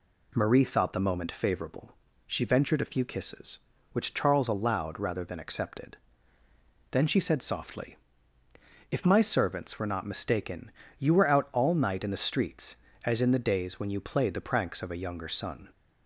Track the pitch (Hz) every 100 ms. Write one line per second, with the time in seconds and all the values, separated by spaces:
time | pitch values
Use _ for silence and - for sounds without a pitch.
0 | _ _ _ 113 107 127 127 113 90 98
1 | 98 90 85 - 107 90 80 - - _
2 | _ _ _ - 117 127 143 143 - 131
3 | 127 - - - - - _ _ _ 123
4 | - - 143 143 120 104 113 101 78 82
5 | 98 87 87 85 - - 92 - - -
6 | _ _ _ _ _ _ _ _ _ 131
7 | 151 196 - 127 - 87 - - - -
8 | _ _ _ _ _ - - - _ 135
9 | 180 202 220 143 98 92 - - 104 95
10 | 101 95 - 110 - 87 - - - -
11 | 139 175 160 143 - 123 139 175 110 95
12 | 104 95 - 139 92 - - - _ -
13 | - 117 123 127 117 95 90 - 101 101
14 | - 143 113 92 - 123 87 - 90 87
15 | 90 87 82 - 95 73 - _ _ _